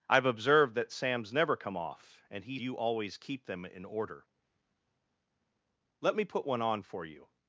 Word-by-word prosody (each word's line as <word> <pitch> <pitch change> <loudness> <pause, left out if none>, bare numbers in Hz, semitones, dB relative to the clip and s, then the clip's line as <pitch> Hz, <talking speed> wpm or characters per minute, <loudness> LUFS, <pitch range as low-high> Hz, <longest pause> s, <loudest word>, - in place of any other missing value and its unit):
I've 130 +1 +8
observed 130 +2 +6
that - - -1
Sam's 120 -4 -2
never 160 +2 +4
come 100 -3 -7
off, 85 - -9
and 100 -1 -10
he 135 +1 -6
you 130 +1 -5
always 110 -5 -2
keep 135 -2 -9
them 90 0 -7
in 90 0 -15
order." 105 -10 -7 1.7
"Let 195 - +2
me 215 - +2
put - - -4
one 125 -4 0
on 110 -3 0
for - - -9
you. 80 -1 -16
115 Hz, 175 wpm, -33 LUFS, 100-130 Hz, 1.7 s, I've